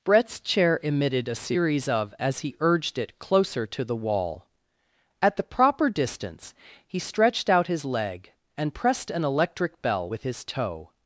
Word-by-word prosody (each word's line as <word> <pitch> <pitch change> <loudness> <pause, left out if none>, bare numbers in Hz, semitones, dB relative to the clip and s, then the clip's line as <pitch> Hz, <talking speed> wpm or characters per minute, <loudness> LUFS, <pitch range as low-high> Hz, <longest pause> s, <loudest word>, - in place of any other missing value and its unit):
Brett's 220 +4 +4
chair 170 -5 +3
emitted 140 -4 0
a 120 - -3
series 145 +3 0
of 105 -2 -1
as 135 +1 -1
he 145 -5 -6
urged 165 0 +2
it - - -6
closer 190 - +1
to 130 +6 -5
the 120 - -3
wall. 100 -7 -3 0.7
At 200 +1 +4
the 200 - -1
proper 275 +5 +4
distance 210 - -5 0.3
he 185 - -6
stretched 220 +3 +2
out 175 -2 +5
his 165 -5 -3
leg 105 -8 -4 0.3
and 150 0 -2
pressed 250 +1 0
an 170 - -2
electric 165 +4 0
bell 90 -1 -1
with 110 +4 -7
his 125 -3 -6
toe. 100 -12 -5
150 Hz, 170 wpm, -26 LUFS, 120-185 Hz, 0.7 s, out